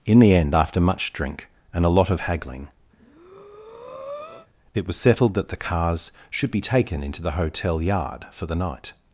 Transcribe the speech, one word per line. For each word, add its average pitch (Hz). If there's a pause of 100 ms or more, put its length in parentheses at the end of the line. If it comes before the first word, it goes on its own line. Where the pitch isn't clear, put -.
In 110
the 107
end, 80
after 80
much 92
drink - (260)
and 87
a 85
lot 87
of 90
haggling, 71 (2000)
it 98
was -
settled 117
that 98
the -
cars 85 (180)
should -
be 101
taken 92
into 71
the 82
hotel 82
yard 87
for -
the 80
night. 87 (200)